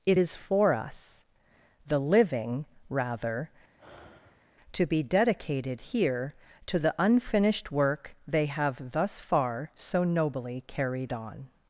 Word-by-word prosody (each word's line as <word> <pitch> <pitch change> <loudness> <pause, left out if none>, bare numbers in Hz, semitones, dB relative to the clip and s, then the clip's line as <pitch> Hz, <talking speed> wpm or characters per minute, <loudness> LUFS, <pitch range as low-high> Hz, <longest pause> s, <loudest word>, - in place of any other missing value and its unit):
It 190 -1 +6
is 180 -3 +3
for 200 -2 +4
us, - - -6 0.6
the 145 -1 +1
living, 140 - +3 0.2
rather, 120 +1 -3 1.2
to 180 - +2
be 160 -2 +1
dedicated 145 - +1
here 135 - -1 0.3
to 180 - +1
the 160 0 +1
unfinished 215 -1 +3
work 140 0 0
they 155 -2 +2
have 140 -3 -3
thus 165 +8 0
far 135 +1 0
so 180 -2 0
nobly 135 -7 -1
carried 130 -2 -3
on. 125 +4 -10
145 Hz, 120 wpm, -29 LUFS, 130-180 Hz, 1.2 s, It